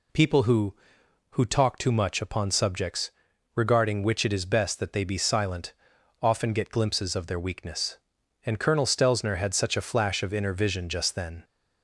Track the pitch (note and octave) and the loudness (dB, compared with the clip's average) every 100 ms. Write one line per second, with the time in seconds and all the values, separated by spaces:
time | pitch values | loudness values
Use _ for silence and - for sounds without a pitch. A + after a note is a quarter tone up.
0 | _ - D#3 D3 A2+ A2+ G2+ - _ _ | _ 2 4 4 4 2 2 -6 _ _
1 | _ _ _ - A#2+ - C3 - C3 A2 | _ _ _ -2 0 2 2 2 0 2
2 | F#2+ - G2+ A2 G2+ - G#2+ F2+ F2 - | 0 -2 -4 -2 -2 0 0 -2 -6 -4
3 | - _ _ _ _ - A2 A#2 A2 G#2 | -8 _ _ _ _ -2 4 4 4 0
4 | G2+ A2 A2 G2 F2+ A2+ G2 - F#2+ G#2 | 0 0 0 -2 0 0 0 -4 -4 -2
5 | F#2+ F#2+ - A2 G2 F2+ - _ _ _ | -2 -2 0 0 -2 -4 -10 _ _ _
6 | _ _ A#2 A2+ A#2 G#2+ G2+ A2+ G#2+ - | _ _ 0 2 0 -2 -2 0 0 -2
7 | F#2+ F#2+ E2+ F2 F2+ F2+ E2+ D#2+ - - | -2 -4 -4 -4 -4 -6 -10 -6 -6 -8
8 | _ _ _ _ - G#2+ - D#3 B2 - | _ _ _ _ -6 -2 2 2 0 2
9 | B2+ A#2+ A2 F2+ G2+ - A#2 A2+ - A#2+ | 4 4 0 -2 -2 -2 -2 -2 -2 0
10 | G2+ F#2+ G2 G#2 G2+ F#2 G#2 F#2 F2 F2 | 0 -2 -2 -2 -2 0 0 0 -4 -4
11 | - - E2+ E2+ - _ _ _ | -4 -4 -8 -10 -16 _ _ _